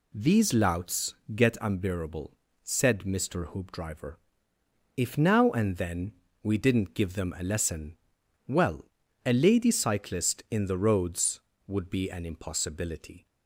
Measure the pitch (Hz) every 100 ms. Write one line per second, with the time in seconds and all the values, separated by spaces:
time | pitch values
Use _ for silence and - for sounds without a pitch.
0 | _ 110 127 214 208 117 98 87 90 -
1 | - - - 107 117 - 107 95 95 87
2 | 80 80 69 _ _ _ - - 135 101
3 | 95 95 - 90 85 101 92 - 82 78
4 | 73 80 _ _ _ _ _ _ _ -
5 | 120 - 160 220 247 117 101 90 90 87
6 | 98 _ _ _ 107 107 131 120 98 -
7 | 98 95 92 - 90 104 - 82 78 -
8 | _ _ _ _ - 143 139 71 - _
9 | _ _ 131 123 170 233 233 - 120 104
10 | - 90 - - - 110 95 92 107 104
11 | 87 87 - - _ _ - 98 87 95
12 | 92 90 85 80 - 82 87 78 85 78
13 | - 87 _ _